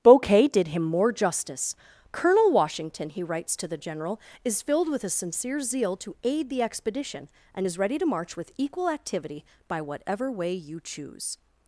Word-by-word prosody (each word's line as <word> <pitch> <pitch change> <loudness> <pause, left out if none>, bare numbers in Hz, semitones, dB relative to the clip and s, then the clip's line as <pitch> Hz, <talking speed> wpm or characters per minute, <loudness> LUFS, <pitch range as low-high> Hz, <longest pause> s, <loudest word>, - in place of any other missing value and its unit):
Bouquet 235 -1 +10
did 195 - +2
him 170 +2 -2
more 170 +8 +3
justice. 175 - -1 0.4
"Colonel 390 +4 +6
Washington," 155 - +1
he 180 +3 -7
writes 170 -1 -2
to 180 - -6
the 165 -1 -6
General, 165 +6 -6 0.2
"is 235 -5 +1
filled 310 +3 +1
with 265 -6 -2
a 195 - -3
sincere 195 - -1
zeal 245 -7 0
to 190 -1 -11
aid 265 +3 -1
the 260 -3 -1
expedition, 225 - -4 0.2
and 190 -1 -2
is 180 -2 -2
ready 200 +10 0
to 370 - +1
march 175 - -2
with 170 - -10
equal 340 +7 -2
activity 160 - -5 0.2
by 165 -3 -4
whatever 190 - -4
way 180 -6 -3
you 165 -3 -8
choose." 150 -2 -7
195 Hz, 180 wpm, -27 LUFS, 165-265 Hz, 0.4 s, Bouquet